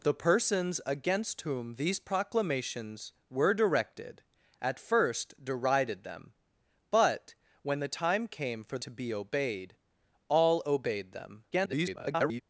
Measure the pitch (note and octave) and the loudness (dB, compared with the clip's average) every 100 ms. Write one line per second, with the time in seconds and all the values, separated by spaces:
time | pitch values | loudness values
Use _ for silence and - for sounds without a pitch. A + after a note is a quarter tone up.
0 | D3+ C#3+ E3+ G3+ - F#3+ F3+ F3 - C#3+ | 0 2 4 4 4 0 0 -4 -4 -2
1 | F3 G3 A3 - D#3 B2+ A#2 A#2 D#3+ G3 | 0 -2 -4 -8 -4 -4 -4 -4 -2 -2
2 | - F#3+ G3+ A3+ F#3+ C3 - B2 A2 G#2+ | -2 -2 0 0 0 -2 -2 -8 -8 -10
3 | - _ _ C3 E3 G#3+ G#3+ C#3 G#2+ - | -14 _ _ 2 2 4 4 2 0 -8
4 | G2+ - _ _ _ _ B2+ C3 - A#3 | -12 -14 _ _ _ _ -4 -4 0 2
5 | D3 A#2 - - C3 C3 B2+ C#3 B2+ F#2+ | 4 0 -8 -10 -6 -2 2 2 2 -4
6 | F#2 E2+ - _ _ _ _ _ _ A3 | -8 -12 -14 _ _ _ _ _ _ 4
7 | F#3 A2 - - _ _ C#3+ C#3+ C#3+ - | 6 2 -8 -20 _ _ -2 -2 -2 -2
8 | E3+ G3+ A#3 - C3+ A2+ A2 C3 B2+ A#2 | 0 0 -2 -6 -4 -4 -6 -8 -8 -8
9 | A#2+ G#2 G2+ C#3+ C3+ G2+ F#2 _ _ _ | -4 -4 -2 -2 -2 -4 -10 _ _ _
10 | _ _ _ D#3 E3 E3 D3 C#3+ B2 G#2 | _ _ _ 4 6 4 2 0 0 -4
11 | F#2 F#2+ F#2+ G#2+ _ F3+ F#3+ C3+ F3+ F#3 | -6 -12 -14 -16 _ -2 0 0 -2 -2
12 | - E3 E3 A#3+ | -4 0 0 0